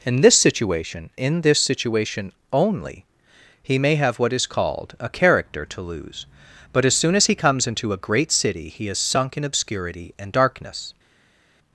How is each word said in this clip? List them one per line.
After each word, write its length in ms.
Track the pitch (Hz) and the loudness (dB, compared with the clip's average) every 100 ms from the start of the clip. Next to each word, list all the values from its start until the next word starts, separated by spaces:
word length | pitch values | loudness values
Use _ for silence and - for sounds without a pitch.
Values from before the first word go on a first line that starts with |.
In 180 | 127 127 | 0 6
this 140 | 208 | 8
situation, 760 | - 165 - 104 82 80 87 82 - | 8 4 2 -2 -2 -6 -12 -14 -6
in 240 | 131 170 | -2 2
this 200 | 156 147 | 2 2
situation 720 | - 131 120 110 107 - 95 _ _ | 0 -2 -2 -2 -2 -6 -10 _ _
only, 520 | 139 202 180 71 87 _ _ _ _ - _ | 0 2 0 -6 -14 _ _ _ _ -20 _
he 160 | - 131 | -2 0
may 180 | 139 156 | 2 2
have 220 | 135 120 | 0 0
what 140 | 117 | 0
is 140 | 123 - | 0 -2
called 500 | - 85 - - - | -2 -2 -4 -12 -10
a 120 | 123 | -10
character 560 | - 180 117 - 76 73 | 2 4 4 0 -10 -10
to 160 | - | -10
lose. 440 | 87 80 67 - - - - - - | -10 -10 -12 -16 -18 -20 -20 -20 -2
But 140 | 127 | 2
as 100 | 127 | 2
soon 200 | - 160 | 2 2
as 120 | 196 - | 4 2
he 80 | |
comes 320 | 208 156 135 123 | 2 2 2 -2
into 260 | 110 110 | -4 -4
a 120 | 95 | -6
great 260 | - 107 160 | 0 0 2
city, 380 | - 117 85 80 | 0 0 -4 -12
he 180 | - 104 | -8 -6
is 120 | 92 | -4
sunk 380 | - 135 131 - | -2 -2 -2 -4
in 80 | |
obscurity 680 | 143 - - 101 87 85 85 - | -4 -4 -4 -6 -6 -10 -14 -14
and 120 | 98 | -4
darkness. 640 | 131 131 - 110 - - _ _ _ _ _ _ _ _ | 2 2 0 -14 -14 -14 _ _ _ _ _ _ _ _